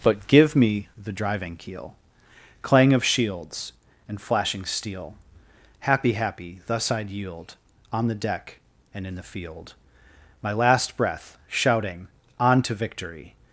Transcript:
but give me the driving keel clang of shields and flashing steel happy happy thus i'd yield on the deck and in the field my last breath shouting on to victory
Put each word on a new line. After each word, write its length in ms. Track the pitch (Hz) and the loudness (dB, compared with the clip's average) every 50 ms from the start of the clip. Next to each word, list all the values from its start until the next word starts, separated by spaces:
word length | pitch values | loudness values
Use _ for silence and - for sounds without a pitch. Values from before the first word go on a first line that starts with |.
| - | 4
but 240 | 117 104 101 - | 2 2 2 2
give 280 | - 139 143 156 147 - | 6 8 8 8 8 6
me 320 | 147 123 110 104 104 101 _ _ - 98 | 4 4 4 2 -2 -6 _ _ -14 -12
the 80 | 107 | -12
driving 460 | 98 98 107 101 104 101 90 87 85 | -8 -4 -4 -4 -4 -4 -6 -10 -12
keel 380 | 85 - - 92 90 65 73 - _ _ _ _ _ _ _ _ - - - _ _ | -12 -14 -14 -12 -12 -14 -16 -18 _ _ _ _ _ _ _ _ -20 -20 -20 _ _
clang 320 | - - 139 131 131 135 135 | 0 4 6 6 8 6 4
of 100 | 127 - | 4 2
shields 720 | - - - 117 104 95 87 78 - - - - - _ _ _ _ _ _ _ | 0 0 0 0 -2 -4 -8 -12 -12 -12 -12 -12 -14 _ _ _ _ _ _ _
and 140 | - 107 98 | -12 -12 -12
flashing 440 | - - 117 104 101 - - 101 92 | -2 0 0 0 0 -2 -6 -6 -8
steel 500 | - - - - 107 95 92 85 76 107 - _ _ - - _ _ _ _ _ _ _ _ | -8 -8 -8 -8 -8 -10 -10 -12 -14 -16 -20 _ _ -20 -20 _ _ _ _ _ _ _ _
happy 320 | - 143 135 131 - 120 107 | 0 0 0 2 2 0 0
happy 480 | 107 113 101 92 - 87 87 90 95 - | 0 -4 -4 -6 -8 -14 -14 -14 -14 -6
thus 240 | - 117 113 - - | -4 -4 -4 -2 -4
i'd 200 | 123 110 107 98 | -4 -4 -4 -8
yield 440 | 98 101 101 92 85 82 85 - - _ _ _ _ _ _ _ - | -8 -8 -8 -8 -10 -12 -16 -18 -20 _ _ _ _ _ _ _ -4
on 140 | 110 117 | -2 -2
the 80 | 117 110 | -2 -2
deck 440 | 104 107 110 95 85 - - - _ _ _ _ _ _ _ - | -2 -4 -4 -4 -6 -8 -16 -20 _ _ _ _ _ _ _ -12
and 100 | 101 92 | -10 -10
in 80 | 95 92 | -8 -10
the 80 | 90 - | -12 -14
field 500 | - - 98 87 82 80 82 87 - - _ _ _ _ _ _ - _ - - _ _ _ - | -12 -12 -12 -12 -10 -12 -14 -16 -18 -20 _ _ _ _ _ _ -20 _ -20 -20 _ _ _ -6
my 100 | 104 104 | -4 0
last 440 | 110 120 120 127 123 - - - | 4 6 6 6 4 2 -6 -2
breath 360 | - 120 95 80 80 - - - _ _ _ | -2 -2 -2 -2 -8 -14 -20 -20 _ _ _
shouting 580 | - - - 135 117 113 101 98 87 87 95 - _ _ _ _ _ - | -6 0 2 2 2 2 -2 -4 -10 -12 -16 -20 _ _ _ _ _ 2
on 240 | 120 123 127 131 123 | 4 6 6 4 4
to 120 | - 117 | 0 -4
victory 580 | 98 113 104 - - 95 85 85 76 62 - _ _ _ _ | -4 -4 -6 -6 -10 -12 -12 -12 -14 -18 -20 _ _ _ _